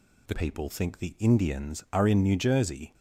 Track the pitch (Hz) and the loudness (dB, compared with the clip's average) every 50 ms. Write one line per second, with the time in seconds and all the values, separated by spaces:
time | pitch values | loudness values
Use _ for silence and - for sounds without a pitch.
0 | _ _ _ _ _ - - - 87 76 - - 76 76 - - 95 87 - _ | _ _ _ _ _ -8 -6 -4 -4 -4 -4 -6 -10 -10 -4 -4 -4 -4 -4 _
1 | 92 85 - _ 107 113 120 107 95 76 69 69 71 73 76 - - _ - 98 | -10 -10 -6 _ 2 4 4 4 2 0 -2 -6 -8 -10 -10 -12 -12 _ 0 2
2 | 101 104 104 101 95 98 98 90 113 123 131 135 117 85 71 65 78 - _ _ | 2 4 4 4 4 2 2 2 2 0 0 0 0 -2 -6 -10 -14 -16 _ _